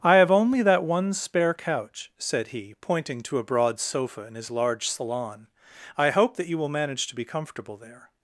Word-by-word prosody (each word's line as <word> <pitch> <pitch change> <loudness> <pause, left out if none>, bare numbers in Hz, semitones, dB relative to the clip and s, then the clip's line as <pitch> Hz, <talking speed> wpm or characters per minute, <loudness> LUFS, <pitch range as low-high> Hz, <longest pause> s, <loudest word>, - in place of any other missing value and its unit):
"I 175 +1 +8
have 185 -1 +9
only 235 +6 +5
that 185 -3 +5
one 180 +4 0
spare 170 -3 +1
couch," - - -6
said 110 - -3
he, 105 -4 -11
pointing 155 -7 -3
to 115 - -5
a 120 - -2
broad 120 -1 +1
sofa 130 -4 -3
in 110 +2 -16
his 115 0 -11
large 120 -1 -1
salon; 115 -3 -6 0.5
"I 145 0 +5
hope 215 +9 +3
that 180 - -4
you 170 -1 -3
will 150 -2 -3
manage 145 -3 -2
to - - -10
be 120 -1 -6
comfortable 155 -9 -9
there." 120 +2 -21
145 Hz, 205 wpm, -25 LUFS, 120-175 Hz, 0.5 s, have